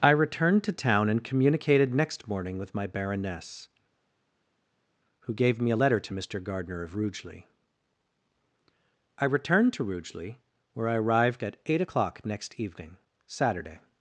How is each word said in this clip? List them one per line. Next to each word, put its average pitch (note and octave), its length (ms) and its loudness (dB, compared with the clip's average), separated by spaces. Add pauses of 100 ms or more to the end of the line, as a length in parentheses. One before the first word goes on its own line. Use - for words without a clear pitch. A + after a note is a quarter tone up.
I C#3+ 60 8
returned E3 540 4
to - 80 -2
town G#2+ 380 2
and A2+ 140 0
communicated C#3 680 2
next D3+ 340 -2
morning F#2 300 -4
with F#2+ 160 -10
my G2+ 140 -4
baroness, G2 800 -6 (1500)
who - 120 -8
gave A#2+ 280 2
me A#2 100 2
a A2+ 60 2
letter A#2+ 260 4
to - 140 -10
Mister G2 260 -8
Gardner F#2 460 -6
of E2+ 100 -12
Rugeley. F#2 540 -6 (1700)
I - 60 0
returned D#3+ 500 2
to C3+ 100 -4
Rugeley, F#2 540 -8 (360)
where A2+ 140 -2
I A#2 100 2
arrived A2+ 440 2
at G#2 140 -8 (100)
eight E3 160 0
o'clock B2 460 -2
next - 340 -8
evening F2+ 380 -10 (280)
(Saturday). E2+ 540 -4 (220)